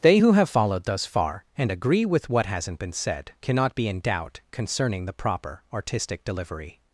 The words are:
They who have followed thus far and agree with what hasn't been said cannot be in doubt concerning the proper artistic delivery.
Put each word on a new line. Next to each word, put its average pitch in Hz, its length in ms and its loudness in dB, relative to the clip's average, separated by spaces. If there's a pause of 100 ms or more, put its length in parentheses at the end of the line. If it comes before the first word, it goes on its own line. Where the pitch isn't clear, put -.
They 175 160 8
who 220 160 8
have 196 180 6
followed 98 380 0
thus 95 220 -2
far 82 380 -2 (120)
and 127 140 0
agree 135 340 0
with 175 240 0
what 117 160 2
hasn't 92 320 -6
been 90 160 -8
said - 380 -6 (100)
cannot 131 340 0
be 117 120 -2
in 92 140 -4
doubt 87 400 -4 (100)
concerning 101 540 -4
the 92 80 -8
proper - 580 -6
artistic - 540 -6
delivery. 85 560 -8 (120)